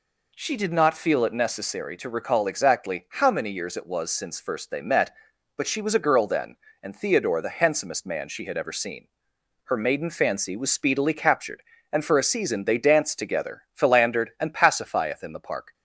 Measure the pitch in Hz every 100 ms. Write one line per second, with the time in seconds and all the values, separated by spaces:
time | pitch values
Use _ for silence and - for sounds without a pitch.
0 | _ _ _ - - 254 196 165 156 -
1 | 170 143 113 117 117 - - 95 73 87
2 | 131 113 - 120 101 92 135 123 98 90
3 | _ - 269 180 107 95 87 110 85 87
4 | 85 - 90 - - 78 - 73 85 127
5 | 92 _ _ _ _ - 139 214 208 202
6 | 147 127 101 82 58 - _ _ 98 98
7 | 208 160 107 95 95 - 170 - 90 -
8 | 95 80 71 - 92 82 80 - - 69
9 | _ _ _ _ _ _ - 120 113 143
10 | 165 - 131 101 - 98 131 - 139 135
11 | 143 151 160 131 - - _ _ _ 151
12 | 151 147 131 240 180 104 98 117 147 151
13 | 147 - 104 80 - - _ - 139 123
14 | 117 117 113 _ 160 - 170 - - 98
15 | 78 76 85 80 - 69 - _